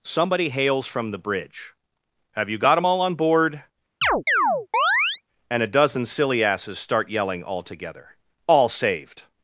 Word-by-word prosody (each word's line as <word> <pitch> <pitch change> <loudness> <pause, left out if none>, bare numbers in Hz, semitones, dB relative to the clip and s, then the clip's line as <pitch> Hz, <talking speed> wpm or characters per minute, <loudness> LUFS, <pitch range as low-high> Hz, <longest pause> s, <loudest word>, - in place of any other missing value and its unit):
Somebody 175 0 0
hails 135 -1 0
from 115 -4 -6
the 100 - -9
bridge, 85 - -7 0.6
"Have 105 -1 -4
you 110 - -4
got 110 - +5
them 170 +2 +1
all 180 0 +2
on 185 -1 0
board?" 160 -1 +1 1.9
and 120 -1 0
a 110 -3 -2
dozen 140 -3 +3
silly 125 0 0
asses 100 -3 -2
start - - -2
yelling 95 -4 -4
all 90 -1 -7
together, - - -15 0.3
"All - - +6
saved! - - -3
135 Hz, 145 wpm, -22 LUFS, 110-160 Hz, 1.9 s, All